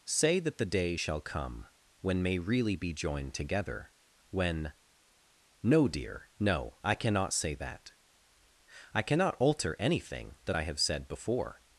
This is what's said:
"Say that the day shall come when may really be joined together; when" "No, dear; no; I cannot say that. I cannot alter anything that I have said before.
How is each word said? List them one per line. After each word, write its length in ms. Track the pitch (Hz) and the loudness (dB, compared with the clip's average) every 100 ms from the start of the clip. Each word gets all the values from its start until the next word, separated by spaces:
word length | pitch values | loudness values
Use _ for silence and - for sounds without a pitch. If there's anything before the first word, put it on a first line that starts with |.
"Say 340 | - - 156 185 | -2 2 4 2
that 180 | 160 - | 0 -2
the 80 | |
day 320 | 98 95 87 | 0 2 2
shall 260 | 85 - 78 | 0 -2 -4
come 460 | - 80 64 57 50 _ _ _ | -4 -6 -6 -8 -14 _ _ _
when 220 | 92 92 | 0 2
may 160 | 90 92 | 2 0
really 360 | 87 123 110 | 2 2 2
be 180 | 92 90 | 0 -4
joined 400 | 78 85 73 69 | -2 -2 -2 -4
together; 600 | - 73 95 - 104 - _ _ _ _ | -6 -2 -2 -2 -8 -12 _ _ _ _
when" 440 | 95 87 80 78 - _ _ _ _ _ _ _ _ | 0 0 0 -4 -8 _ _ _ _ _ _ _ _
"No, 240 | 107 160 127 | 4 6 4
dear; 420 | 76 55 50 - _ | 0 -6 -10 -16 _
no; 360 | 104 80 58 - | 2 2 -2 -6
I 120 | 101 | -2
cannot 380 | 104 117 101 95 | 0 2 2 2
say 220 | - 82 | -2 -2
that. 380 | 73 127 110 - - _ _ _ _ _ _ _ - - | -4 -8 -10 -18 -20 _ _ _ _ _ _ _ -20 -4
I 80 | 113 | -4
cannot 340 | - 147 190 | 2 2 2
alter 400 | - 135 151 87 - | 4 2 4 -2 0
anything 560 | 123 170 - 62 53 - | 0 0 -2 -10 -10 -8
that 120 | - | -2
I 80 | 85 | 0
have 180 | 78 73 | 0 -2
said 260 | - 73 69 | 0 -2 -4
before. 540 | 76 - 123 - - _ | -8 -2 -2 -2 -8 _